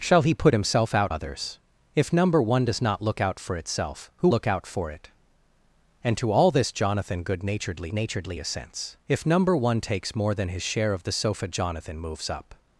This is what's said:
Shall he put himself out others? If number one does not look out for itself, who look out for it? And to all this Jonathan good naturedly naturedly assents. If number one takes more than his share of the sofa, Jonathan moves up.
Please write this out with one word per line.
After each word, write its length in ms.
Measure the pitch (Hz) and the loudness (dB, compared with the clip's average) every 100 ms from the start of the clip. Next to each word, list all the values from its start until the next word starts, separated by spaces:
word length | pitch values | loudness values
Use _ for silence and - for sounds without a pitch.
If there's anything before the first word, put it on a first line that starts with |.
Shall 220 | - 180 | 6 6
he 100 | 147 | 6
put 200 | 143 156 | 6 6
himself 420 | 113 98 120 113 | 6 2 0 2
out 180 | 107 101 | 2 0
others? 500 | 80 71 69 - - _ _ _ - | -2 -6 -10 -12 -14 _ _ _ -2
If 160 | 143 | 2
number 300 | 170 185 160 | 2 4 4
one 240 | 110 127 120 | 4 2 2
does 160 | 104 | 0
not 180 | 120 98 | 0 0
look 180 | 107 - | -2 0
out 220 | 98 - | -2 -2
for 160 | - 87 | -6 -6
itself, 540 | - - 80 - - _ | -4 -4 -4 -6 -16 _
who 120 | 180 | 2
look 160 | 117 | 2
out 220 | 113 95 - | 0 -2 -2
for 240 | - 80 | -6 -6
it? 180 | 76 - _ _ _ _ _ _ _ _ _ | -8 -18 _ _ _ _ _ _ _ _ _
And 160 | 123 110 | -4 -2
to 120 | 113 | 2
all 200 | 107 180 | 4 4
this 200 | 143 120 | 4 0
Jonathan 520 | - 101 104 - 87 | 0 0 0 -2 -4
good 200 | 85 92 | -2 -2
naturedly 480 | 98 104 - 87 87 | -2 -4 -4 -6 -4
naturedly 460 | 104 110 101 87 82 | -4 -2 -4 -6 -8
assents. 560 | 71 - 62 - - - - | -6 -8 -10 -12 -12 -14 -4
If 180 | 139 | -2
number 300 | 156 175 185 | 2 2 4
one 240 | 170 120 117 | 2 2 0
takes 340 | - 98 - | -2 -4 -4
more 220 | 107 104 | -2 0
than 140 | 101 90 | 0 -2
his 140 | 90 | -4
share 300 | - 120 107 | -4 -2 0
of 120 | 95 | -2
the 80 | 104 | -4
sofa, 340 | - 113 101 90 | -2 -2 -2 -6
Jonathan 500 | - 90 80 - 78 | -4 -4 -4 -8 -8
moves 320 | 82 78 - | -8 -8 -8
up. 260 | 76 - - _ | -8 -10 -20 _